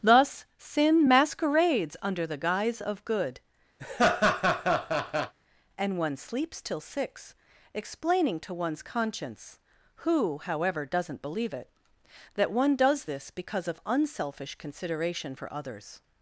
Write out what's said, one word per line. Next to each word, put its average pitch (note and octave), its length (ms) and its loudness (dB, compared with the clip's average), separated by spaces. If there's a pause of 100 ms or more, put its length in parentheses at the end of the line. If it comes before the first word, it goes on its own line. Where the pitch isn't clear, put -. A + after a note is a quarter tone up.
Thus A#3+ 420 6 (120)
Sin D#4 520 4
masquerades C#4+ 920 4
under F3+ 260 -2
the D#3 100 -4
guise F#3 440 0
of G3+ 240 -6
Good, F3 360 -2 (2250)
and G3 200 -2
one D3+ 200 -2
sleeps - 440 -6
till D#3+ 200 -6
six, - 540 -8 (380)
explaining D4+ 680 0
to - 120 -10
one's E3+ 300 -4
conscience, G3+ 760 -6 (380)
who, A#3 420 2
however, D#3+ 460 -2
doesn't E3+ 360 -2
believe F3+ 320 -4
it, B2+ 180 -12 (640)
that G3+ 160 2
one C4+ 240 2
does C4 300 2
this C#3 280 -8
because F3+ 380 -6
of E3 180 -6
unselfish E3 680 -4
consideration D#3+ 800 -6
for - 200 -10
others. B2+ 500 -12 (200)